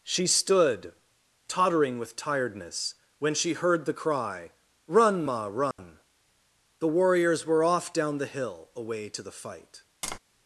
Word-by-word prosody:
She 180 Hz, -, 0 dB
stood, 180 Hz, +2 st, +4 dB, 0.5 s
tottering 160 Hz, -9 st, +2 dB
with 115 Hz, -1 st, -10 dB
tiredness, 120 Hz, -, -4 dB, 0.2 s
when 150 Hz, +1 st, 0 dB
she 160 Hz, +2 st, +1 dB
heard 170 Hz, +2 st, +1 dB
the 155 Hz, -, -1 dB
cry 125 Hz, -, -4 dB, 0.4 s
"Run, 205 Hz, -8 st, +5 dB
Ma, 120 Hz, -6 st, -3 dB
run!" 95 Hz, -, -4 dB, 0.8 s
The 160 Hz, -, -1 dB
warriors 170 Hz, -1 st, +3 dB
were 160 Hz, 0 st, +3 dB
off 175 Hz, 0 st, +1 dB
down 150 Hz, -3 st, -1 dB
the 140 Hz, -, -3 dB
hill 135 Hz, 0 st, -8 dB
away 110 Hz, -3 st, -8 dB
to -, -, -9 dB
the -, -, -15 dB
fight. -, -, -15 dB
150 Hz, 140 wpm, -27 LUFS, 120-170 Hz, 0.8 s, Run